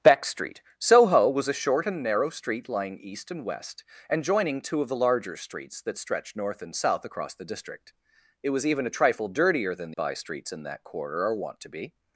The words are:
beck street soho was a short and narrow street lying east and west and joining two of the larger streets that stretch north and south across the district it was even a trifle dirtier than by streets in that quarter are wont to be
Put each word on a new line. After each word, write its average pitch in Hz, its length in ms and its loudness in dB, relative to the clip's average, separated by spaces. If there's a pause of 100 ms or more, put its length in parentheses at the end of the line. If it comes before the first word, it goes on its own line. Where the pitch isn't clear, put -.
beck 143 220 8
street - 380 -8 (160)
soho 180 500 8
was 131 180 0
a 139 60 -2
short 143 320 0
and 185 160 -4
narrow 120 300 0
street 127 360 -6
lying 98 300 -4
east 98 320 -14
and 165 160 -8
west - 380 -8 (260)
and 156 140 0
joining 170 360 0
two 151 220 -2
of 135 60 0
the 127 80 -2
larger 123 420 2
streets - 460 -12
that - 140 -6
stretch - 380 -6
north 104 280 -6
and 82 120 -12
south 98 300 0
across - 300 -8
the 92 100 -14
district - 480 -12 (480)
it 139 80 -2
was 135 160 0
even 139 220 0
a - 80 -6
trifle 120 320 2
dirtier 117 480 0
than 85 160 -10
by 78 240 -4
streets - 380 -10
in 80 100 -10
that 71 220 -10
quarter 78 380 -6
are 110 120 0
wont 85 260 -8
to - 80 -16
be 85 260 -12 (220)